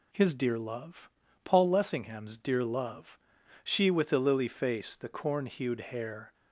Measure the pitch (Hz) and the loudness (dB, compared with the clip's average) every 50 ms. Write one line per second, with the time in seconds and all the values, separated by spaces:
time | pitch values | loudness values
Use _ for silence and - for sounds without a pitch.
0 | _ _ _ - 202 180 143 123 135 123 117 113 113 110 113 120 143 165 - - | _ _ _ 4 4 4 4 2 0 0 2 0 -4 -6 -8 -8 -10 -14 -18 -20
1 | - - _ _ _ _ _ _ _ - - 185 185 180 180 202 196 - - 135 | -20 -20 _ _ _ _ _ _ _ 4 6 6 6 6 4 2 2 0 -4 -6
2 | 107 113 110 107 107 104 113 113 - 139 131 123 123 113 117 131 127 117 107 82 | -6 -8 -12 -12 -10 -10 -12 -6 -2 0 0 2 0 0 -2 -2 -4 -6 -8 -14
3 | - - - _ _ _ _ _ _ _ - - _ - - - 202 190 180 165 | -18 -20 -20 _ _ _ _ _ _ _ -20 -16 _ -4 0 4 4 4 4 4
4 | 151 - 156 131 131 139 139 135 127 113 - - 139 127 120 107 98 - - - | 2 2 2 2 4 4 2 2 0 -4 -2 -2 -2 -2 -2 -2 -4 -8 -10 -10
5 | - - - - - 151 143 147 135 120 - - 131 123 120 113 101 - 131 120 | -12 -12 -12 -6 -4 -4 -4 -4 -6 -8 -8 -6 -4 -4 -4 -6 -8 -8 -8 -8
6 | 113 110 107 110 110 - _ _ _ _ | -8 -8 -10 -12 -16 -20 _ _ _ _